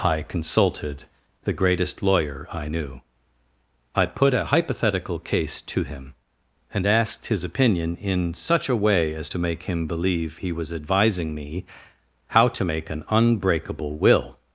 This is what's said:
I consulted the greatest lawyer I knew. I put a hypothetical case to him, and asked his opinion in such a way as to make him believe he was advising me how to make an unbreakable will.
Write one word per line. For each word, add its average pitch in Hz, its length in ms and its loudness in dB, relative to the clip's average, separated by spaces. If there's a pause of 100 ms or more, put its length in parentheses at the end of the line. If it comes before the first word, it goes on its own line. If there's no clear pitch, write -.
I 80 200 2
consulted 80 800 -2 (380)
the 101 100 -2
greatest 90 480 0
lawyer 78 500 0
I 76 160 -6
knew. 76 360 -6 (960)
I 92 100 4
put 135 260 2
a 95 140 0
hypothetical 107 720 0
case 82 440 -2
to - 200 -2
him, 67 320 -8 (580)
and 95 140 0
asked 110 400 0
his 92 160 0
opinion 85 540 0
in 90 360 0
such - 360 -2
a 123 80 2
way 95 360 2
as 78 160 -6
to - 100 -4
make 85 260 -2
him 85 240 -2
believe 82 500 0
he 90 140 -4
was 80 220 -4
advising 90 600 0
me 76 320 -8 (640)
how 117 220 4
to - 140 -4
make 82 260 -2
an 78 200 -4
unbreakable 90 880 2
will. 87 380 4 (180)